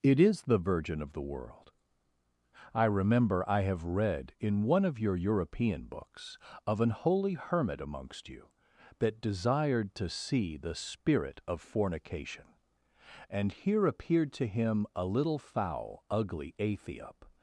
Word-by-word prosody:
It 135 +1 +7
is 195 +1 +8
the 115 -4 +4
virgin 85 -4 -1
of 75 -1 -8
the - - -6
world. 70 -2 -10 1.0
I 115 0 +4
remember 105 -1 +4
I 100 0 +3
have 95 -3 -1
read 85 - -1
in 105 -1 +1
one 175 - +5
of 165 -11 0
your 105 -4 +1
European 100 +4 0
books, - - -13 0.3
of 105 +1 0
an 115 - +5
holy 185 - +2
hermit 170 0 -1
amongst 70 -2 -10
you - - -16 0.5
that 115 0 0
desired 115 - +1
to 90 - -3
see 95 - -2
the - - -7
Spirit - - -1
of - - -3
Fornication; 95 -7 -4 0.8
and 100 0 -1
here 200 - +2
appeared 165 -5 +1
to 135 - -1
him 110 -1 0
a 90 - -2
little 145 - +1
foul - - -5
ugly 95 -9 -3
Aethiop. 105 -1 -6
105 Hz, 145 wpm, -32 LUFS, 95-135 Hz, 1.0 s, is